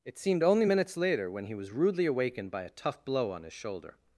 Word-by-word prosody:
It - - -14
seemed 185 -4 +1
only 205 +6 +7
minutes 190 -3 +3
later 175 - +1
when 100 +1 -8
he 110 - -8
was 100 -1 -9
rudely 180 - +2
awakened 125 -8 -1
by 95 - -5
a 90 - -12
tough - - -6
blow 135 -5 0
on 90 -3 -9
his 80 - -15
shoulder. - - -10
135 Hz, 245 wpm, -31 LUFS, -, -, only